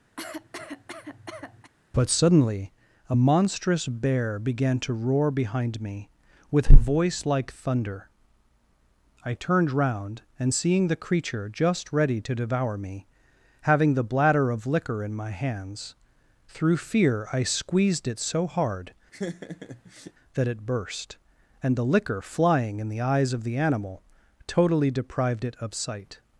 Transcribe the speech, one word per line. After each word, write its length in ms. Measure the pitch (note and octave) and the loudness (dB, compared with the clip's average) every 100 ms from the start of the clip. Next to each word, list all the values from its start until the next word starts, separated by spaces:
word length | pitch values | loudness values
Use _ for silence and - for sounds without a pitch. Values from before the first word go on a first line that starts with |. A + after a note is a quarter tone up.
| _ - - D#4 _ - - C#4+ - E5 D#4+ - - D#5+ - - - _ _ - | _ -16 -14 -14 _ -18 -14 -16 -16 -16 -16 -16 -16 -16 -16 -20 -20 _ _ -2
But 140 | B2 | 0
suddenly 600 | - E3 F3 A#2 G2+ F#2+ _ _ _ _ | 2 6 6 4 -4 -10 _ _ _ _
a 60 | |
monstrous 720 | B2 C3 D#3+ G3 - - E3+ - | 2 4 4 0 -2 -2 -2 -4
bear 520 | A#2 C3+ C3 A2+ G#2 | -4 -2 -2 -4 -4
began 400 | A2+ A#2 C3 B2+ | -6 -2 -2 -2
to 140 | - | -2
roar 360 | A2+ A#2+ C3+ D3+ | -4 -2 0 0
behind 520 | C3+ A2+ B2+ A#2+ A2 | -2 -4 -2 -4 -6
me, 260 | G#2+ G2+ G#2 _ _ _ _ | -8 -10 -12 _ _ _ _
with 200 | D3 C3+ | 2 12
a 60 | B2+ | 12
voice 500 | A#2 D3 F3 - D3 | 12 2 0 -2 -2
like 260 | C#3 B2+ | -2 -4
thunder. 560 | - C#3 B2+ G2+ F#2+ - _ _ _ _ _ _ _ _ _ _ _ A#2+ | -8 -4 -2 -4 -10 -16 _ _ _ _ _ _ _ _ _ _ _ -8
I 80 | |
turned 360 | A#2+ - F3+ D#3+ | -8 0 2 2
round, 520 | C3+ C3+ G#2+ G2+ A2+ _ - | 2 0 -2 -8 -12 _ -4
and 160 | B2+ | -2
seeing 340 | - F3 F#3 F3+ | 0 2 2 2
the 80 | |
creature 540 | E3 - F3 - A2+ G#2 | -2 -2 -2 -2 -8 -10
just 420 | A2 D#3+ F3+ - | 0 0 0 -4
ready 300 | D3 D3+ A#2 | 0 0 0
to 140 | G#2 | -4
devour 420 | A#2+ A#2 B2+ B2+ G2+ | -6 -2 -2 -4 -6
me, 300 | G2 G2 - _ _ _ _ _ | -10 -12 -16 _ _ _ _ _
having 320 | - D3+ D3+ | 2 4 4
the 100 | C3 | 2
bladder 460 | A2+ C3 D3+ D3+ C3 | 0 2 4 4 0
of 160 | A#2 A#2+ | -2 -2
liquor 360 | D#3+ - A2 | -4 -4 -6
in 100 | G#2 | -6
my 180 | G#2+ G#2+ | -6 -8
hands, 680 | F#2+ C#3 G#2 F#2+ G2+ - - _ _ _ _ _ | -6 -6 -6 -10 -14 -16 -20 _ _ _ _ _
through 300 | - D#3+ E3+ | -2 0 0
fear 500 | - A3+ E3 G#2+ G#2+ | 0 2 2 2 -4
I 100 | C3 | -4
squeezed 640 | A#2+ - - F3+ G3 E3 C3 | -2 -4 -2 0 2 0 -6
it 140 | A2+ | -8
so 260 | - D#3+ F3 | -4 -4 -2
hard, 460 | - C3+ F#2+ F2+ _ _ - F#3+ E3 - D#3 - A#2+ - - - _ _ | -2 -2 -4 -10 _ _ -10 -10 -8 -14 -16 -16 -18 -20 -20 -20 _ _
that 140 | - B2 | -4 -4
it 180 | A2+ | -4
burst, 520 | G#2+ B2+ F#2 - - - _ _ _ _ | -6 -6 -6 -12 -14 -20 _ _ _ _
and 140 | C3+ A#2+ | -2 0
the 100 | A#2+ | 2
liquor 360 | G3 - G2 | 0 0 -8
flying 580 | - - E3+ D3+ A2+ G#2 | -6 0 2 2 0 -6
in 80 | A2 | -8
the 140 | A2 | -4
eyes 320 | B2 C#3 C3+ | 0 0 0
of 100 | B2 | -2
the 140 | A2+ A#2+ | -4 -2
animal, 460 | D#3 A#2+ F#2+ F#2 _ _ _ _ - | -2 -2 -4 -14 _ _ _ _ -4
totally 420 | - F3 D#3+ C#3+ | 0 2 2 0
deprived 540 | B2+ B2 - B2 A#2 | -2 -6 -2 -2 -2
it 140 | B2 - | -6 -8
of 140 | A2+ | -12
sight. 480 | - - G#2 G2 - _ | -10 -10 -12 -14 -20 _